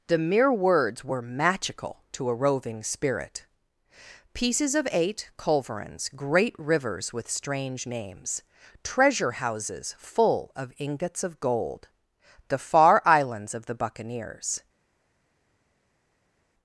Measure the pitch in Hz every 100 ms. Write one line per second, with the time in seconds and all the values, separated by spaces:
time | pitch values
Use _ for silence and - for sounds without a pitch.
0 | - 170 160 208 269 233 185 170 117 117
1 | 131 131 120 127 165 190 - - - -
2 | _ - 127 117 139 135 123 110 104 -
3 | 139 104 69 - _ _ _ _ _ -
4 | - - _ - 247 233 190 302 262 175
5 | 170 214 - - - 151 123 107 - 71
6 | - 135 139 170 226 - 151 160 127 90
7 | - 117 - - - 139 135 127 123 117
8 | 98 92 - - _ _ - - - -
9 | 277 214 147 113 123 110 107 82 - -
10 | - - 220 113 - - 127 - 143 147
11 | 175 - 185 156 131 117 80 67 - _
12 | _ _ _ - _ 135 - 165 160 208
13 | 180 156 135 110 104 117 117 117 113 -
14 | 113 120 104 - - - _ _ _ _
15 | _ _ _ _ _ _ _ _ _ _
16 | _ _ _ _ _ _